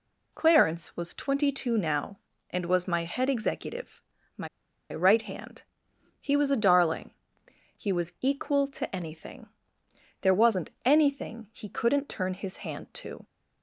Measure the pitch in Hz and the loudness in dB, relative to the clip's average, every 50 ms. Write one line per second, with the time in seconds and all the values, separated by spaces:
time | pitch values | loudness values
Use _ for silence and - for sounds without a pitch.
0 | _ _ _ _ _ _ _ - - 320 339 269 190 160 170 170 - - _ - | _ _ _ _ _ _ _ 2 4 6 6 6 4 4 0 -6 -8 -8 _ -6
1 | 175 - - - - - 277 277 294 277 277 - - 247 233 214 170 156 151 147 | -6 -6 -6 -6 -2 -2 0 2 2 0 0 0 -2 0 0 2 2 0 -2 -2
2 | - - 202 _ _ _ _ _ _ _ - 180 175 170 185 180 175 185 170 170 | -4 -6 -12 _ _ _ _ _ _ _ -6 -4 0 2 0 0 2 0 -2 -2
3 | 170 165 - 254 254 262 269 220 220 180 160 - - 156 - - - _ - _ | -4 -4 -2 -2 0 0 0 0 0 -2 -2 -2 -8 -8 -8 -8 -10 _ -18 _
4 | _ _ _ _ _ _ _ - 170 156 _ _ _ _ _ _ _ _ 151 160 | _ _ _ _ _ _ _ -12 -12 -12 _ _ _ _ _ _ _ _ -6 2
5 | 175 185 220 226 - - - - - - - - _ _ _ _ _ _ _ _ | 4 4 4 4 2 -6 -10 -10 -10 -12 -14 -16 _ _ _ _ _ _ _ _
6 | _ _ _ _ _ - 277 285 294 269 277 226 202 190 180 180 175 160 147 - | _ _ _ _ _ 0 2 2 2 2 0 2 4 4 6 6 4 2 0 -4
7 | - - _ _ _ _ _ _ _ - _ _ _ _ _ _ - 208 185 175 | -6 -14 _ _ _ _ _ _ _ -20 _ _ _ _ _ _ -2 0 0 0
8 | 170 - _ _ - 269 277 277 - - 285 285 277 277 - - 254 - - 185 | -2 -4 _ _ -2 -2 0 -2 -2 0 2 2 2 0 -2 -6 -6 -4 -4 -6
9 | 175 160 156 - - - 87 - - - _ _ _ _ _ _ _ _ - _ | -6 -6 -10 -10 -12 -12 -12 -12 -16 -20 _ _ _ _ _ _ _ _ -20 _
10 | _ _ _ _ - 190 190 190 226 233 208 185 160 - _ _ - 254 294 311 | _ _ _ _ 2 2 4 6 4 4 4 2 -4 -6 _ _ 2 4 6 6
11 | 302 285 277 - 160 160 - - - _ _ - - 202 - - - 240 285 285 | 6 4 2 -2 -8 -8 -8 -10 -14 _ _ -10 -10 -8 -6 -2 0 2 2 0
12 | 285 - - - 185 185 185 - - 190 - - - 175 147 - - _ _ - | -2 -4 -6 -4 -2 -2 -2 -4 -6 -8 -6 -6 -8 -8 -8 -8 -12 _ _ -10
13 | - - - - - _ _ _ _ _ _ _ | -8 -8 -10 -10 -14 _ _ _ _ _ _ _